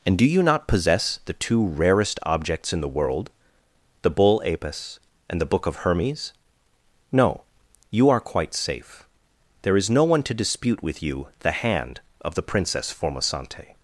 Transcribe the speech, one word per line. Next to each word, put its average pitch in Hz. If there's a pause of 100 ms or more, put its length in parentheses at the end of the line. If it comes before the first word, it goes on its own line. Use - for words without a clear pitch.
And 95
do 113
you 170
not 156
possess 85
the 85
two 117
rarest 92
objects 80
in 85
the 73
world, 69 (720)
the 107
bull 101
Apis - (300)
and 85
the 78
book 92
of 80
Hermes? 90 (800)
No; 127 (480)
you 120
are 123
quite -
safe. - (580)
There 98
is 98
no 139
one 160
to 127
dispute 113
with 78
you 69 (140)
the 80
hand 71 (220)
of 85
the 92
Princess -
Formosante.' -